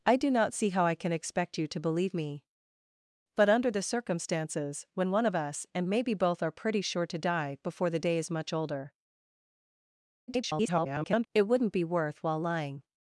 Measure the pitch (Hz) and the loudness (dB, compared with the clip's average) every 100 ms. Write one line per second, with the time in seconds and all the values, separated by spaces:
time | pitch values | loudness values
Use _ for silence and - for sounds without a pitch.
0 | - 262 285 247 208 - 214 185 170 165 | 4 4 4 4 2 2 0 4 2 2
1 | 175 165 - - 175 - 156 165 160 160 | -2 -2 -2 -4 -2 -2 -4 -2 -2 0
2 | 190 175 151 143 _ _ _ _ _ _ | 0 -2 -6 -8 _ _ _ _ _ _
3 | _ _ _ - 202 226 247 202 - 240 | _ _ _ 4 6 6 4 0 -2 -4
4 | - 170 - 165 156 160 143 147 - - | -2 -4 -2 -2 -2 -4 -4 -6 -10 -2
5 | 185 196 233 180 147 147 - 180 180 214 | 0 2 2 0 -2 -6 -6 -4 0 0
6 | 254 196 175 175 160 - - 208 180 180 | 0 2 2 2 -4 -2 -2 -2 -2 -2
7 | 170 165 175 175 143 139 175 - 175 165 | -2 -2 0 0 -2 -6 -8 -2 0 2
8 | 170 165 156 160 160 165 156 143 139 _ | 2 0 0 -4 -2 -4 -2 -6 -8 _
9 | _ _ _ _ _ _ _ _ _ _ | _ _ _ _ _ _ _ _ _ _
10 | _ _ - 254 226 160 214 175 139 143 | _ _ -6 -6 -2 -2 0 0 0 -4
11 | 165 220 226 220 202 247 226 185 165 175 | 0 0 0 0 2 2 0 -2 0 0
12 | 151 - 165 156 170 165 143 139 _ _ | -2 -4 -4 -2 -2 -4 -6 -10 _ _